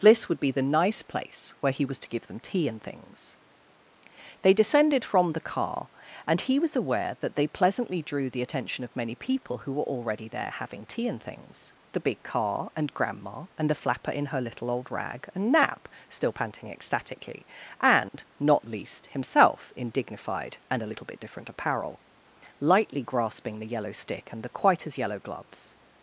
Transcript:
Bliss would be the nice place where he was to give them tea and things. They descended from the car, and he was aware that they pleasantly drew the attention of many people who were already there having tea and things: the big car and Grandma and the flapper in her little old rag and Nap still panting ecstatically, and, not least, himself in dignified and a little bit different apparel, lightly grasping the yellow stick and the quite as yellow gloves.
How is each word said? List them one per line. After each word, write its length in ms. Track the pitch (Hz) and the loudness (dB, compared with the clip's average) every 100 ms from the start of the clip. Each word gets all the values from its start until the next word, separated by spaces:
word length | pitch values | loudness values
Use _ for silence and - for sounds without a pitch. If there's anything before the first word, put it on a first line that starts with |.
Bliss 260 | 208 233 - | 10 8 4
would 120 | 160 | 0
be 120 | 143 | 2
the 120 | 131 | 2
nice 400 | 135 151 185 - | 2 4 2 0
place 500 | - 131 - - - - | -4 -6 -6 -6 -8 0
where 100 | 139 | 0
he 140 | 135 | 2
was 140 | 135 135 | -2 -2
to 100 | - | -4
give 180 | 117 - | -6 -6
them 120 | 101 | -10
tea 280 | - 190 143 | -2 0 0
and 140 | 110 | -2
things. 560 | - - - - - - _ _ _ _ _ _ - - - - | -10 -12 -12 -10 -10 -10 _ _ _ _ _ _ -20 -20 -20 2
They 120 | 190 | 6
descended 520 | 202 214 294 302 277 | 6 6 6 6 4
from 260 | - 190 175 | 4 4 4
the 80 | 160 | 0
car, 500 | - - 104 - - - - - - | -4 -2 -2 -2 -8 -14 -20 -10 0
and 140 | 170 | 0
he 160 | - 269 | 2 2
was 180 | 311 | 2
aware 400 | 262 147 110 90 - | 0 0 0 0 -2
that 140 | - | -2
they 100 | - | 0
pleasantly 560 | 147 - 185 - - 180 | -2 4 2 2 -2 -4
drew 280 | 147 143 135 | -2 -2 -2
the 120 | 123 | -2
attention 420 | 123 139 110 - | -2 -2 -4 -6
of 120 | 120 | -6
many 180 | 131 117 | -4 -4
people 460 | 117 - 262 - 113 | -4 -2 -2 -2 -6
who 140 | 127 | -4
were 100 | 139 | -2
already 440 | - 127 117 107 110 | -2 -2 -2 -4 -4
there 260 | 113 101 | -6 -6
having 300 | - 123 - | -6 -8 -8
tea 220 | 113 - 240 | -8 -4 -2
and 140 | 123 | -4
things: 540 | - - - - - - _ | -8 -12 -14 -12 -12 -14 _
the 60 | 170 | 0
big 240 | 135 110 | 0 -2
car 460 | - 127 104 101 175 | -4 -2 0 -2 -4
and 160 | - 151 | -4 -4
Grandma 480 | - 131 101 101 110 170 - | 0 -2 -2 -10 -12 -14 -4
and 100 | 151 | 0
the 60 | |
flapper 360 | 151 135 123 - | 0 0 -2 -2
in 180 | 139 143 | -4 -2
her 120 | 139 | -4
little 320 | 120 - 123 | -4 -6 -4
old 180 | 123 127 | -4 -4
rag 380 | 117 104 127 - | -6 -6 -8 -8
and 160 | 185 208 | -2 4
Nap 380 | 311 - - - - - | 4 4 -2 -16 -20 -14
still 220 | - 127 | -2 -2
panting 380 | - 113 - 110 | 0 -4 -4 -10
ecstatically, 760 | - - 139 - - - - - - - - | -10 -2 -2 -4 -12 -12 -14 -16 -20 -18 0
and, 420 | 262 170 101 - - _ | 4 4 2 -10 -14 _
not 260 | 143 147 | 4 4
least, 420 | 117 110 - - - | 4 -8 -8 -14 -10
himself 640 | 139 127 294 240 - - | -8 2 8 8 6 -12
in 140 | - 120 | -6 -2
dignified 680 | 135 117 104 - 98 - - _ | -2 -2 -8 -4 -4 -4 -12 _
and 100 | 127 | -4
a 60 | 107 | -2
little 180 | 107 | -8
bit 140 | 104 - | -10 -12
different 300 | 110 - 123 | -12 -12 -12
apparel, 500 | - 156 127 80 - _ _ _ _ - - | -6 -2 -2 -2 -8 _ _ _ _ -20 -2
lightly 400 | 143 190 - 143 | 4 4 4 -4
grasping 580 | 117 127 113 - 113 107 | -2 0 0 -2 -6 -8
the 80 | 110 | -6
yellow 240 | 117 101 | -4 -4
stick 380 | 104 - - - | -6 -6 -6 -8
and 120 | 113 | -10
the 60 | 117 | -8
quite 380 | - 202 175 160 | 2 2 4 -2
as 100 | 139 | -4
yellow 220 | 107 104 | -2 -4
gloves. 560 | 104 76 - - - - _ _ | -8 -10 -8 -8 -8 -12 _ _